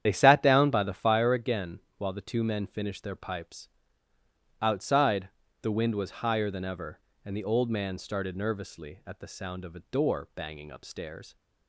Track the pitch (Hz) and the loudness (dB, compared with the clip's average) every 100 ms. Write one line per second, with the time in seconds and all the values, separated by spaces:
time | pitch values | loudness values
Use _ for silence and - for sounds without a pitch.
0 | 107 - 135 143 143 135 143 117 98 95 | 2 8 8 10 8 6 6 2 -2 0
1 | 113 110 120 123 117 110 90 87 _ _ | 2 4 2 0 0 -4 -4 -10 _ _
2 | 98 95 - 117 113 107 98 - 104 95 | -6 -6 -4 -2 -2 -2 -4 -4 -6 -6
3 | 101 95 - 90 85 - - _ _ _ | -10 -10 -8 -8 -8 -18 -20 _ _ _
4 | _ _ _ _ _ _ 110 101 - 143 | _ _ _ _ _ _ -2 0 2 4
5 | 135 101 92 _ _ _ 113 107 117 104 | 4 2 -4 _ _ _ -2 0 0 0
6 | 95 - 117 110 104 95 92 92 80 - | -4 -4 -2 0 0 -4 -6 -6 -10 -12
7 | _ _ 101 101 98 117 120 110 98 92 | _ _ -8 -6 0 0 2 -2 -2 -6
8 | - 101 95 92 107 101 95 - 76 - | -6 -4 -4 -2 -2 -4 -8 -12 -14 -14
9 | - 92 - - 95 92 87 85 _ 131 | -16 -14 -14 -10 -8 -8 -10 -14 _ 0
10 | 151 78 - - 78 73 76 65 - - | 0 0 -6 -10 -10 -10 -14 -14 -14 -10
11 | 80 82 98 _ _ _ | -10 -12 -16 _ _ _